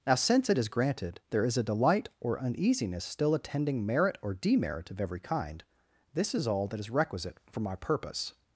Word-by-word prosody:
Now 130 0 +6
since 240 - +5
it 205 - +5
is 115 - +2
granted 120 -7 -1
there 110 0 +2
is 125 0 +1
a 125 - +3
delight 125 - +3
or 120 +1 -2
uneasiness 125 - 0
still 150 +1 +2
attending 145 -6 -2
merit 165 - +3
or 100 -1 -4
demerit 95 - +1
of 95 - -11
every 90 -3 -3
kind, 75 0 -5 0.5
this - - 0
is - - 0
all 100 -2 +1
that 110 +1 -6
is 105 +1 -7
requisite 130 - -1
for - - -6
my 100 -4 -3
purpose. 90 0 -3
115 Hz, 195 wpm, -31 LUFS, 100-150 Hz, 0.5 s, Now